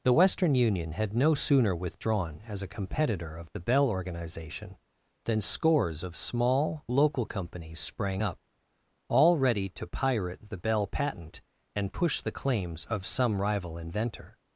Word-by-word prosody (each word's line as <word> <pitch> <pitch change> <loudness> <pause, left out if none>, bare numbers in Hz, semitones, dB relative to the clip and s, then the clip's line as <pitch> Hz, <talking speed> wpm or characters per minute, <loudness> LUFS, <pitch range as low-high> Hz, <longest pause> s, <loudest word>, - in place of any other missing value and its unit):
The 125 - +5
Western 180 -1 +5
Union 100 -10 +1
had 110 +2 -2
no 145 +7 +4
sooner 130 - +4
withdrawn 90 -1 -3
as 100 -2 -4
a 95 - -9
competitor 95 - -2
of 85 0 -12
the - - -5
Bell 130 +10 +3
organization 85 - -5 0.5
than 110 -2 +1
scores 100 - +3
of 90 -1 -7
small, 130 +6 +1
local 135 -1 +2
companies 85 -4 -6
sprang 95 +4 -1
up, 105 -5 -2 0.7
all 170 +2 +6
ready 120 -8 +2
to - - -8
pirate 105 -7 -2
the 105 - -5
Bell 110 +2 0
patent 90 - -5 0.3
and 100 -1 -3
push 170 -4 +1
the - - -3
claims 90 - -2
of 105 -5 -3
some 115 -6 +3
rival 100 -5 -2
inventor. 105 +8 -5
105 Hz, 155 wpm, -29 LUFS, 90-125 Hz, 0.7 s, all